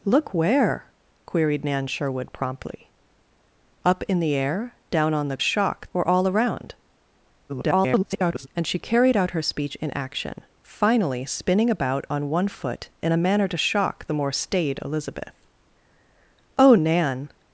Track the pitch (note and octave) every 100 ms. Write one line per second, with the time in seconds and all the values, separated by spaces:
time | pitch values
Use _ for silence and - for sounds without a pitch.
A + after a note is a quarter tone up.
0 | G3+ C4 - E3+ E3 C#4 G#3 A#2+ - _
1 | _ _ - E3+ D#3 D3 C#3+ C#3 C3+ -
2 | C#3 C3 - - B2+ C3 - - _ _
3 | _ _ _ _ _ _ _ _ F3+ F3+
4 | - F3+ D#3+ C#3+ C3+ F3+ A#3+ _ _ E3
5 | D#3 D3+ D3 C3+ - G#3 G3 - - F3+
6 | F3 F3+ F#3 G3 A#3+ D3 - - _ _
7 | _ _ _ _ _ C3+ D#3 F#3 F#3+ A3+
8 | - - F3 - - - E3 F3 - A#3
9 | B3+ A3+ F3+ E3+ - - C#3+ - D3+ -
10 | C3 - - - - _ - - G#3 A#3+
11 | E3 B2+ C3+ - - F#3+ A#3 G#3 C3 C3+
12 | - D3 C#3+ D#3+ G3 - C3 - - _
13 | E3 E3 F3 G#3 F#3+ E3+ - G#3 F#3+ -
14 | - D3+ C#3+ - - F#3+ D#3 C3+ C#3 D3+
15 | D3 - - _ _ _ _ _ _ _
16 | _ _ _ _ _ - C4+ G#3+ D#3+ E3+
17 | D3+ B2+ D3 _ _